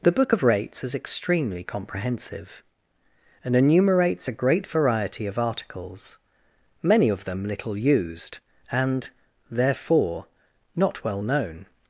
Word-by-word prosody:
The 175 - +7
book 265 +5 +2
of 230 -5 +3
rates 115 -4 +2
is 125 - -3
extremely 140 - -1
comprehensive, 105 +5 -7 0.8
and 125 - -2
enumerates 175 +5 +4
a 125 -3 -5
great 165 +10 +2
variety 115 - 0
of 100 +3 -4
articles, 115 -2 -6 0.6
many - - +5
of 100 -1 -3
them 95 +2 -5
little 105 +1 -5
used, 100 - 0 0.3
and, 130 0 -1 0.4
therefore, 130 - +1 0.5
not - - 0
well 100 -2 -3
known. 105 - -2
120 Hz, 120 wpm, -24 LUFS, 100-145 Hz, 0.8 s, The